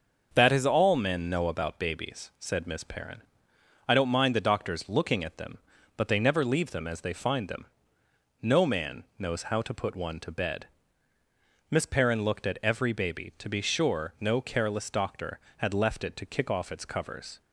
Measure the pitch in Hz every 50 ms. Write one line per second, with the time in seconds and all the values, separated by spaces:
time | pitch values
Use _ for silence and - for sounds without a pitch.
0 | _ _ _ _ _ _ - 127 123 127 131 135 127 139 127 156 185 196 180 135
1 | 104 95 92 87 85 87 90 87 87 85 80 85 80 80 - _ 90 82 80 78
2 | 82 - - - - - _ _ - - 101 87 80 85 80 80 - _ - -
3 | 82 85 - - - _ _ _ _ _ _ _ _ _ _ _ _ - 120 131
4 | 139 127 123 127 135 131 120 110 92 110 104 101 - - 85 80 - - 101 139
5 | - - 127 98 80 - _ - - - - - _ _ _ - - _ _ -
6 | 110 - 110 104 110 135 151 165 139 120 127 160 170 - - 87 78 82 82 -
7 | - 87 87 - - 120 139 131 101 82 - - - _ _ _ _ _ _ _
8 | _ _ _ _ _ _ _ _ - 113 131 170 185 147 110 87 78 69 64 60
9 | - _ _ - 98 87 85 82 - - 113 110 113 - - - - 104 - 95
10 | 87 82 80 80 - - 80 - 90 82 69 50 - - _ _ _ _ _ _
11 | _ _ _ _ _ _ _ _ _ _ _ _ _ _ - 160 - - - 135
12 | 127 120 117 110 104 107 107 - - 101 90 - - 107 113 - 131 120 110 -
13 | 95 87 80 90 90 87 _ _ - 107 104 101 98 - - - 165 135 95 78
14 | 78 82 - _ 107 104 113 131 - - - 127 110 107 104 104 - - - 107
15 | 98 98 - - - - - - _ - _ _ - 101 98 101 107 110 - -
16 | - 85 - - - - - - 131 - 110 90 85 - 82 80 - - - -
17 | 85 - - - - - - - _ _